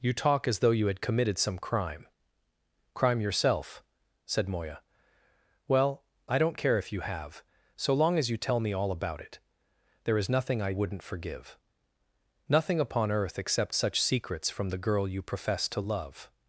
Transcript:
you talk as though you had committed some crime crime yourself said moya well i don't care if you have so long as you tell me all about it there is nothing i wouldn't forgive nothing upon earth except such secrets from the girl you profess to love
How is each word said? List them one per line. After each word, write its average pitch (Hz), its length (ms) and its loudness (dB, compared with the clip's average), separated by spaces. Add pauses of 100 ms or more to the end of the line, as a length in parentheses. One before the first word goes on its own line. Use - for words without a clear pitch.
you 123 100 0
talk 143 340 0
as 117 120 0
though 117 120 6
you 110 160 4
had 98 120 0
committed 113 380 0
some 95 220 -2
crime 82 480 -4 (880)
crime 123 260 2
yourself 104 640 0 (420)
said 101 240 -2
moya 82 320 -6 (880)
well 135 380 2 (220)
i 131 120 2
don't 160 180 2
care 123 220 2
if - 120 -4
you 95 120 -4
have 78 420 -8 (320)
so - 180 0
long 165 240 4
as 123 120 0
you 113 80 0
tell 120 240 0
me 107 100 0
all 98 200 0
about 82 280 -4
it - 200 -16 (680)
there 110 120 2
is 101 120 0
nothing 127 320 0
i 98 100 0
wouldn't 98 320 -2
forgive 82 540 -8 (880)
nothing 160 320 4
upon 117 320 2
earth 104 280 0
except - 360 -2
such - 300 0
secrets - 480 -2
from 98 200 -2
the 95 120 -4
girl 101 240 2
you 95 160 -4
profess - 460 -2
to - 120 -2
love 95 480 -6 (200)